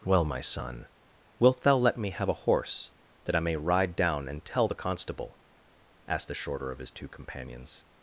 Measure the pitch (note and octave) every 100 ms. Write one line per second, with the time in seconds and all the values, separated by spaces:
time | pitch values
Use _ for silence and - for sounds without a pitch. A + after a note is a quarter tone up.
0 | F#2 F#2 D2+ B1+ - - B1+ A#1 A#1 _
1 | _ _ _ _ B2 B2+ C#3+ C3+ B2 -
2 | G2+ - F#2+ - - E2+ - - - _
3 | _ _ - E2+ E2 D#2+ D#2 F2+ F#2+ F2
4 | F2 D2 C2+ D2 - B2+ A2 - F#2 F#2
5 | - - A#1 - _ _ _ _ _ _
6 | - D#2+ - D2 - C#2 C2 C2 C2 -
7 | - - - - B1+ A#1+ - - - _